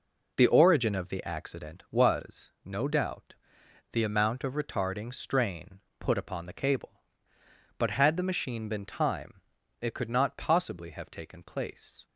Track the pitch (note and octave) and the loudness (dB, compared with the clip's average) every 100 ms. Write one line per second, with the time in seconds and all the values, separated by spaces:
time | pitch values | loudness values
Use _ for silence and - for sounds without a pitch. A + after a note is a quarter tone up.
0 | _ _ _ - B2 B2 F3+ D#3 A2 G2 | _ _ _ 4 6 8 8 6 2 -2
1 | E2+ F#2+ - D#2+ - E2+ D#2+ E2+ - A2+ | -4 -6 -4 -6 -6 -12 -12 -14 -4 4
2 | B2 D#2+ - - - _ - G2 C#3+ D3 | 4 4 -4 -16 -20 _ -8 -4 0 0
3 | F#2 A#1 _ - _ _ - - _ A#2 | -2 -6 _ -20 _ _ -20 -20 _ -2
4 | A2 G#2+ G#2+ B2 C3+ C#3+ C#3+ G#2+ F#2+ F#2+ | 0 2 0 0 -4 -4 -4 -2 -2 -4
5 | A#2 - - C3+ A2 E2+ D#2+ F#2+ _ _ | -6 -8 0 2 2 -2 -12 -18 _ _
6 | - A#2+ - F2 F2 - C#3 C#3 - _ | 0 0 0 -6 -6 -4 -2 -2 -4 _
7 | _ _ _ _ _ - _ _ A2+ A#2 | _ _ _ _ _ -20 _ _ -2 4
8 | C#3+ E3 F#3 F3+ - A#2 G#2+ G#2 G2 - | 2 4 -2 -4 -4 -6 -4 -4 -6 -2
9 | D3+ E2 - - _ _ _ _ A#2+ - | 0 0 -8 -18 _ _ _ _ -6 -4
10 | A#2 B2 A2+ - - F3 - F2 E2+ D#2+ | -2 0 0 -2 2 2 2 -6 -8 -10
11 | E2+ - E2 E2+ - - A#2+ - - - | -10 -10 -12 -14 -10 -6 -6 -8 -14 -14
12 | - | -18